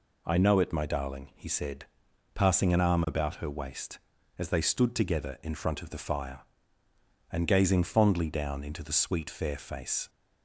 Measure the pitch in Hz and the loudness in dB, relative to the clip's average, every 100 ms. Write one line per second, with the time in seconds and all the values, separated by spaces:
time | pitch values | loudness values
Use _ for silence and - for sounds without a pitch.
0 | _ _ - 87 98 101 90 78 73 76 | _ _ 0 4 6 6 4 0 -2 -2
1 | 69 69 69 _ 80 - 73 67 - _ | -2 -6 -12 _ -8 -4 -6 -8 -16 _
2 | _ _ _ - 95 90 92 87 87 87 | _ _ _ 2 2 4 4 4 4 4
3 | 80 76 76 - 78 73 67 - - - | 2 0 -2 -4 -6 -6 -8 -10 -14 -16
4 | _ _ _ - 85 87 - - 123 120 | _ _ _ -10 -2 0 0 2 0 2
5 | 92 80 67 65 78 78 85 73 - 78 | 0 0 -4 -8 -6 -4 -2 -4 -8 -10
6 | - 73 67 69 _ _ _ _ _ _ | -4 -4 -4 -12 _ _ _ _ _ _
7 | _ _ _ 85 85 95 92 92 85 110 | _ _ _ -2 2 4 6 4 4 4
8 | 107 87 82 73 73 69 71 76 76 - | 4 2 0 -2 -4 -6 -6 -8 -2 -2
9 | - 87 78 - 78 71 - 69 64 - | 0 -2 -4 -6 -4 -4 -8 -10 -6 -6
10 | - _ _ _ | -8 _ _ _